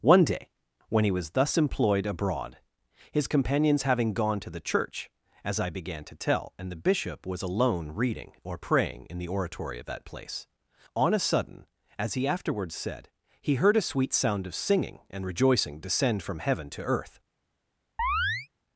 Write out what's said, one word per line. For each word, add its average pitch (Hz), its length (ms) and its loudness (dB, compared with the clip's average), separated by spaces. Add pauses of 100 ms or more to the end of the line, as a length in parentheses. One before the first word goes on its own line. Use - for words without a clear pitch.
One 165 240 8
day, - 240 -4 (400)
when 107 160 4
he 104 60 4
was 90 180 0
thus 143 300 0
employed 107 480 2
abroad, 82 500 -2 (540)
his 147 160 0
companions 147 560 2
having 120 300 2
gone 107 260 0
to - 100 -10
the 85 100 -8
church, - 520 -4 (340)
as 98 140 -2
I 90 100 0
began 82 360 -6
to - 100 -14
tell, - 420 -2
and 92 140 -8
the 87 180 0
bishop 90 380 -2
was 92 160 -4
alone 92 480 0
reading 95 420 -4 (100)
or 92 140 -6
praying 73 540 0
in 87 80 -6
the 87 80 -4
oratory 82 520 -4
of 60 100 -12
that - 180 -10
place, - 420 -12 (480)
on 143 180 2
a 208 60 0
sudden, 85 460 -2 (320)
as 107 160 -4
he 131 120 -2
afterwards 120 500 -2
said, 71 340 -8 (320)
he 143 140 2
heard 190 200 4
a 214 60 4
sweet 135 320 0
sound 101 340 0
of 87 80 -8
singing 143 440 0 (120)
and 95 140 -6
rejoicing 92 560 2
descend 104 420 0
from 82 160 -6
heaven 90 300 -2
to - 140 -10
earth. - 360 -2 (1600)